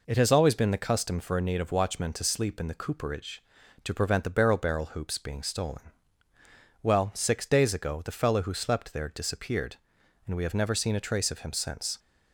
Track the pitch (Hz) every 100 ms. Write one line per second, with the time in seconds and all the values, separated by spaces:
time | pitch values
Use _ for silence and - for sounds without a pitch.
0 | - 117 120 143 160 - 107 98 - 113
1 | - 90 - 90 92 90 85 92 95 -
2 | 85 80 - - 110 - 82 82 - 147
3 | 71 73 - - _ _ - - - 101
4 | 101 98 90 95 113 101 85 80 78 85
5 | 73 - - 71 - - 82 - 80 _
6 | _ _ _ _ - - _ _ 113 101
7 | 98 - - 113 - 139 131 95 73 76
8 | 85 - 120 110 92 92 - 117 - 80
9 | 76 - - - - 113 62 - _ _
10 | _ _ - 87 87 104 104 110 113 104
11 | - 107 - - 80 - - - - -
12 | _ _ _